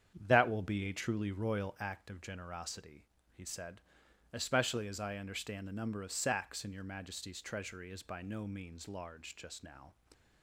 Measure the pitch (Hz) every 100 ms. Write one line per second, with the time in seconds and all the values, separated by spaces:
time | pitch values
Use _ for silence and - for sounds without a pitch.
0 | _ - 104 120 117 110 95 101 98 95
1 | - 107 104 95 113 104 98 - 101 95
2 | - 95 92 95 90 87 82 - 82 73
3 | - _ _ - 92 - 87 98 - -
4 | - - _ 120 - 127 123 120 104 98
5 | 104 101 98 98 - 101 98 101 113 104
6 | 95 - 135 101 - - 104 95 95 98
7 | 92 - 95 90 - 107 95 92 90 92
8 | - 90 95 110 104 98 87 85 - 98
9 | 85 80 82 - 85 - 85 69 67 -
10 | _ - - -